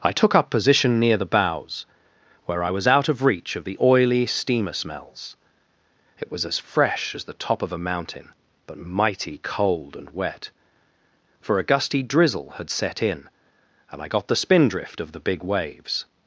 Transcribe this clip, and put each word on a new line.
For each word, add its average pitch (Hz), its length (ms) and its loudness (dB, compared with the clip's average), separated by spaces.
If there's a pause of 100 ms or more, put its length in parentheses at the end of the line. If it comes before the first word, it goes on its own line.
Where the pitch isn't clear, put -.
I 180 80 4
took - 220 2
up 156 160 4
position 120 500 4
near 117 160 4
the 98 120 -2
bows, 90 580 -2 (600)
where 87 180 -2
I 90 80 0
was 95 160 0
out 135 200 4
of 127 160 -2
reach 104 320 0
of 85 100 -8
the 95 140 -6
oily 123 460 4
steamer 113 480 -2
smells. - 600 -10 (840)
It - 120 -8
was 90 120 -6
as - 140 -4
fresh - 560 -2
as - 120 -12
the 85 80 -12
top - 280 -4
of 87 100 -4
a 87 60 -4
mountain, 87 520 -6 (380)
but 78 100 -12
mighty 90 640 -2
cold 82 560 -2
and 73 160 -16
wet, 87 360 -6 (920)
for 104 180 0
a 92 60 -2
gusty 139 400 0
drizzle 120 540 2
had 80 120 -10
set - 320 -4
in, 87 220 -2 (680)
and 73 100 -14
I 73 60 -10
got 98 220 -2
the - 80 2
spindrift 110 640 2
of 78 120 -8
the 82 80 -12
big 92 220 -2
waves. 90 640 -6 (220)